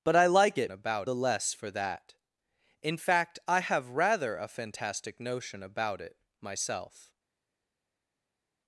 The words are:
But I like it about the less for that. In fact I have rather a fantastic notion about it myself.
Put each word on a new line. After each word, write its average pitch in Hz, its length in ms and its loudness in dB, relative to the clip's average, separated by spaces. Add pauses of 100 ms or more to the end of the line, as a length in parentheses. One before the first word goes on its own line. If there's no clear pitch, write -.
But 160 120 4
I 175 100 10
like 190 340 6
it 113 140 0
about 101 400 -2
the 127 100 -2
less 123 400 0
for 107 160 -8
that. 98 460 -6 (680)
In 156 160 -2
fact 175 480 0
I 180 140 2
have 156 300 -2
rather 147 460 0
a 101 120 -8
fantastic 110 720 -8
notion 123 420 -8
about 98 400 -4
it - 140 -14 (240)
myself. 98 760 -8 (1500)